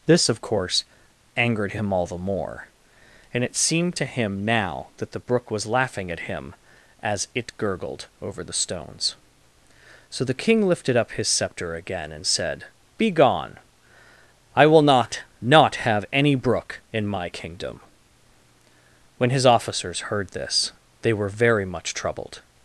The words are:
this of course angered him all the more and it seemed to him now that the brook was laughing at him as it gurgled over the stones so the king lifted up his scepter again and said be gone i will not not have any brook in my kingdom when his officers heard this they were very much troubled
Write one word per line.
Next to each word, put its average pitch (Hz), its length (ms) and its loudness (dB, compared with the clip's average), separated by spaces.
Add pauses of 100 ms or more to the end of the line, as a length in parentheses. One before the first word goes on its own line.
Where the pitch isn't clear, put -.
this 170 220 6
of 117 120 -2
course - 420 -2 (540)
angered 110 360 0
him 104 200 -2
all 90 140 0
the 87 100 -8
more 87 500 -6 (680)
and 123 100 0
it 123 140 -4
seemed 170 420 0
to 147 100 -2
him 101 400 -2
now 98 420 -2 (100)
that - 140 -8
the 110 80 -8
brook 123 300 -2
was 104 160 -4
laughing 110 460 -2
at 82 100 -8
him 73 320 -10 (500)
as 104 320 -2
it - 220 -6
gurgled 90 500 -6 (140)
over 92 220 -10
the 82 100 -12
stones - 640 -6 (920)
so - 140 -6
the 127 100 -2
king 220 340 2
lifted 151 300 2
up 110 160 0
his - 160 -2
scepter 90 440 -4
again 82 380 -8
and 78 160 -8
said 73 380 -2 (340)
be 226 100 4
gone 107 480 2 (1000)
i 143 120 8
will 156 160 8
not 131 380 4 (200)
not 127 360 6
have 107 360 0
any 143 220 4
brook 113 460 -2 (120)
in 107 140 -2
my 92 220 -4
kingdom 82 520 -12 (1400)
when 123 120 2
his 131 160 2
officers - 680 2
heard 101 220 -4
this - 400 -4 (300)
they 117 100 4
were 101 160 -2
very 110 360 4
much 87 280 -8
troubled - 480 -8 (220)